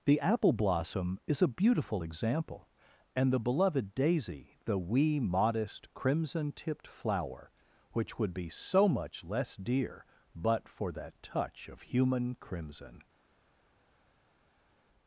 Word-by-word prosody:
The 145 +1 +7
apple 215 +6 +5
blossom 95 -2 0
is 145 -2 +2
a - - +7
beautiful 135 - +2
example, 110 - -3 0.5
and 130 0 +4
the 130 - +3
beloved 130 - +2
daisy 140 - 0
the 100 - +1
"wee, 140 - +3
modest, 110 0 0
crimson 150 +2 0
tipped 155 -2 -6
flower," 90 - -4 0.4
which 115 -1 -3
would 105 -6 0
be 90 -2 -5
so 190 - +4
much 170 - -1
less 115 +8 -3
dear 125 +6 -2 0.3
but 115 +6 +1
for - - -5
that - - -11
touch - - -4
of - - -15
human 125 -1 +1
crimson. 80 -9 -10
120 Hz, 125 wpm, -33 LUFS, 95-145 Hz, 0.5 s, The